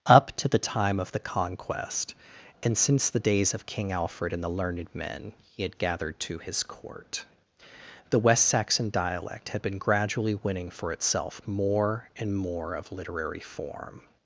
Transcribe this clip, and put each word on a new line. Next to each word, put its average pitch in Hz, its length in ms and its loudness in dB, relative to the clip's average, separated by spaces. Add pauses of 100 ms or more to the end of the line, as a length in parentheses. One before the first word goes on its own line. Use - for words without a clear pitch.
Up - 300 10
to - 100 -2
the 135 120 4
time 101 400 0
of 92 120 -4
the - 80 -4
Conquest, - 960 -4 (480)
and 117 120 2
since - 360 4
the 120 80 0
days 101 340 4
of - 140 -8
King 98 240 -4
Alfred 87 420 -2
and 87 100 -4
the 87 60 -2
learned 87 460 -2
men 82 360 -8 (140)
he - 160 -12
had 92 160 -4
gathered 82 440 -4
to 82 180 -6
his - 240 -6
Court, - 640 -12 (840)
the 131 80 6
West 117 320 6
Saxon 113 400 0
dialect 90 600 -4
had - 120 -4
been 98 160 -2
gradually 104 560 2
winning 92 380 -4
for 85 200 -6
itself - 540 -2
more 104 720 0
and 104 180 -2
more 87 380 -2
of - 180 -8
literary 82 500 -6
form. - 600 -10 (240)